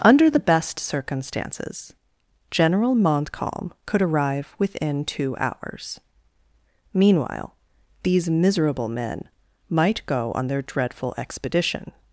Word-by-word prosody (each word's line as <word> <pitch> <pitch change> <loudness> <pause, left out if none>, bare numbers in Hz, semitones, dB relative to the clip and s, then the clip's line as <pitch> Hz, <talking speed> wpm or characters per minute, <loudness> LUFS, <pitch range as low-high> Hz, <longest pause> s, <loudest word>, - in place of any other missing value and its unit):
Under 285 +9 +9
the 300 - +4
best 165 - +2
circumstances 135 -2 -5 0.6
General 195 +10 +4
Montcalm 170 0 0
could 205 -1 0
arrive 145 -5 0
within 155 -8 -2
two 135 -3 -3
hours. - - -5 0.9
Meanwhile, 190 - +3 0.5
these 180 -2 +2
miserable 160 - +2
men 115 0 -5 0.4
might 165 +7 +2
go 120 -5 -1
on 130 - -2
their 140 +1 -2
dreadful 130 -1 -4
expedition. 175 0 -2
160 Hz, 105 wpm, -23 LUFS, 140-190 Hz, 0.9 s, Under